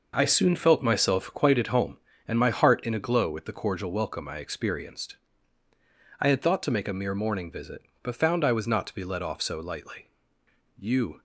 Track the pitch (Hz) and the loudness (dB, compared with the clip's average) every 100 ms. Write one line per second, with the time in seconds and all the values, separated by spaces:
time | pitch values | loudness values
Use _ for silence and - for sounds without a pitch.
0 | _ 123 135 - 185 170 165 160 120 107 | _ 0 4 4 4 4 4 4 4 2
1 | - 95 - - 143 127 110 123 80 - | 2 2 -2 0 4 4 2 0 0 -6
2 | _ _ - 113 123 - 143 120 117 110 | _ _ -4 0 2 4 4 4 0 -4
3 | 110 123 87 78 - - 107 92 95 98 | 0 0 0 -4 -8 -4 -4 -2 -4 -2
4 | 110 - 73 76 73 - 107 80 69 - | -4 -6 -8 -10 -10 -4 -2 -4 -8 -12
5 | - - _ _ _ _ _ _ _ _ | -14 -14 _ _ _ _ _ _ _ _
6 | _ - 139 135 165 190 - 110 104 95 | _ -2 0 2 0 0 0 -2 -2 -4
7 | 98 98 110 101 85 78 73 80 _ _ | -4 -2 -2 -2 -6 -10 -12 -14 _ _
8 | - 120 160 175 147 117 107 110 - - | -10 0 0 2 2 2 2 0 -2 -8
9 | 92 90 85 76 - 80 85 82 - - | -6 -4 -4 -4 -4 -4 -6 -10 -10 -18
10 | _ _ _ _ _ _ _ - 98 127 | _ _ _ _ _ _ _ -10 -2 0
11 | 98 - | 0 -4